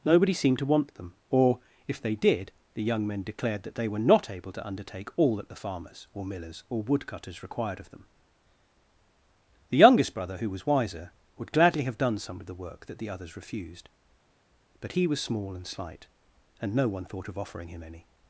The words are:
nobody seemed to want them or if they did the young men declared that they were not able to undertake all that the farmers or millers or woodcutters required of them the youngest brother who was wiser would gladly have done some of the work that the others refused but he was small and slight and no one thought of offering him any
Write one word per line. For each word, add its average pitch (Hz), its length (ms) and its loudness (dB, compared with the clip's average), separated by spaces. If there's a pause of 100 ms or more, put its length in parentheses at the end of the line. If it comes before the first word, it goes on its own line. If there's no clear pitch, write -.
nobody 175 300 6
seemed 131 260 2
to 139 60 -2
want 147 300 2
them 90 200 -14 (140)
or 127 300 6 (280)
if - 140 -6
they 107 140 -2
did 107 360 2 (220)
the 107 100 -4
young 110 220 0
men 101 180 -4
declared 107 400 -4
that - 120 -10
they 117 120 -2
were 107 120 -2
not 156 300 6
able 95 240 -10
to - 140 -8
undertake 98 480 -10
all 139 200 4
that - 140 -8
the - 60 -14
farmers 92 580 -12
or 98 120 -8
millers 87 440 -10
or 117 120 -4
woodcutters 107 640 -4
required 104 360 -6
of - 120 -18
them 85 160 -20 (1600)
the 123 80 0
youngest 202 360 8
brother 92 240 -6
who 110 120 -2
was 95 160 -8
wiser 110 480 0 (240)
would - 140 -10
gladly 156 320 4
have 127 140 -4
done 123 200 0
some 92 220 -10
of 90 60 -12
the 90 100 -10
work 87 320 -12
that 139 100 -12
the 113 120 -8
others 90 260 -10
refused 87 540 -10 (920)
but - 140 -10
he 180 140 2
was 147 120 0
small 101 360 -6
and 90 100 -12
slight - 420 -10 (520)
and 107 140 -4
no 131 140 0
one 95 180 -4
thought 92 220 -10
of 95 100 -10
offering 87 320 -10
him 82 120 -12
any 80 260 -18 (220)